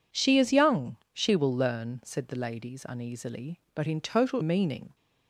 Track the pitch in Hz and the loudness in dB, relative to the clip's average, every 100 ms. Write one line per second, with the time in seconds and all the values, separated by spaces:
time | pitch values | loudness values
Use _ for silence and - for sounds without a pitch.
0 | _ - - 269 247 269 302 190 127 131 | _ -2 4 4 6 6 6 2 -2 -10
1 | _ - - 196 139 123 131 117 117 123 | _ -2 2 4 4 2 0 0 -6 -8
2 | - - 127 127 120 117 120 131 - 123 | -6 -8 -6 -6 -6 -6 -10 -12 -10 -8
3 | 120 120 123 117 131 175 _ - 151 156 | -8 -8 -10 -8 -10 -12 _ -4 -2 -2
4 | - 220 254 254 160 180 175 127 - _ | 0 0 2 0 0 2 0 -2 -10 _
5 | _ _ | _ _